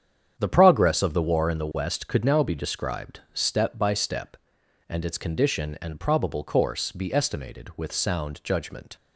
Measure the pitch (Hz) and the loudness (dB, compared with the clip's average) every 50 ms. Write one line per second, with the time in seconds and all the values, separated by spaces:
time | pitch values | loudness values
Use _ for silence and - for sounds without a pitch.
0 | _ _ _ _ _ _ _ _ 110 92 - - 190 185 151 110 95 82 - - | _ _ _ _ _ _ _ _ -2 2 6 8 8 10 10 8 4 4 4 2
1 | 98 85 76 87 80 80 85 80 80 82 82 78 78 78 - 78 71 - - - | 0 2 2 0 2 2 2 2 2 0 0 -2 -2 -2 -2 -4 -4 -4 -6 -8
2 | - - - 107 104 135 143 156 147 - 82 69 71 - - - - 65 58 50 | -8 -2 0 2 2 4 2 2 2 0 -2 -4 -4 -8 -6 -4 -4 -4 -4 -6
3 | 50 - - - _ _ _ - - - - 113 110 - - 113 104 101 104 - | -8 -14 -16 -20 _ _ _ -4 -4 -2 0 0 0 0 0 0 0 0 0 0
4 | - - - - - _ - - _ _ _ _ _ _ _ _ _ _ 85 85 | -2 -4 -4 -8 -8 _ -18 -20 _ _ _ _ _ _ _ _ _ _ -4 -4
5 | 80 87 - - - 82 82 80 80 - - - 76 76 76 - - 82 78 - | -4 -4 -6 -4 -4 -4 0 0 0 0 0 -4 -4 -6 -6 -8 -8 -10 -8 -4
6 | - - 156 156 117 80 - 76 76 - - 135 78 60 - - - - - 87 | -2 0 0 2 0 -2 -2 -6 -6 0 2 2 2 2 -2 -6 -8 -8 -6 -6
7 | 92 90 92 143 139 - - 78 65 58 58 - 64 - - - 80 78 - - | -4 0 0 0 0 0 -4 -6 -8 -10 -12 -14 -14 -14 -8 -8 -8 -6 -4 -4
8 | - 101 90 85 76 73 76 - _ - 98 85 82 - - - - - - _ | -2 -2 -2 -2 -2 -6 -8 -10 _ -2 -2 -2 -2 -6 -12 -14 -14 -16 -20 _
9 | _ _ _ | _ _ _